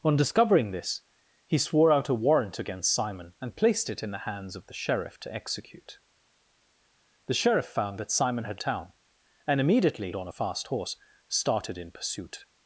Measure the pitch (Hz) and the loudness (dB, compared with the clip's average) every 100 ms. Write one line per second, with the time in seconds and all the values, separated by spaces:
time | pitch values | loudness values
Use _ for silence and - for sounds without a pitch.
0 | 160 147 143 - 226 180 107 92 - - | 4 4 4 4 6 6 4 -4 -6 -8
1 | _ _ _ _ _ 151 - 151 160 147 | _ _ _ _ _ 0 2 4 6 6
2 | 135 120 120 151 104 - - 92 - - | 2 2 4 4 2 -6 -6 -2 0 0
3 | 107 95 87 _ 123 - 220 - - 107 | -2 -4 -12 _ -10 2 2 2 -4 -6
4 | 107 98 - 101 95 92 - - - 117 | -6 -6 -6 -8 -8 -12 -12 -8 -2 -2
5 | 85 - - 107 - - - - - - | -2 -10 -10 -10 -8 -10 -10 -20 -20 -20
6 | _ _ _ _ _ _ _ _ _ _ | _ _ _ _ _ _ _ _ _ _
7 | _ _ - 127 240 208 - - 104 98 | _ _ -4 2 4 2 0 -2 -2 -4
8 | 107 - 131 120 113 101 - 107 85 _ | -4 0 0 -2 -6 -6 -4 -6 -8 _
9 | _ _ _ _ - 139 139 240 175 - | _ _ _ _ 0 2 4 4 4 0
10 | 92 95 90 - 104 - - 120 90 - | -6 -6 -8 -4 -4 -4 -4 -4 -4 -10
11 | _ _ _ - - 110 - 87 85 - | _ _ _ -2 0 -2 -2 -10 -10 -10
12 | - - 87 - - _ | -8 -8 -10 -14 -20 _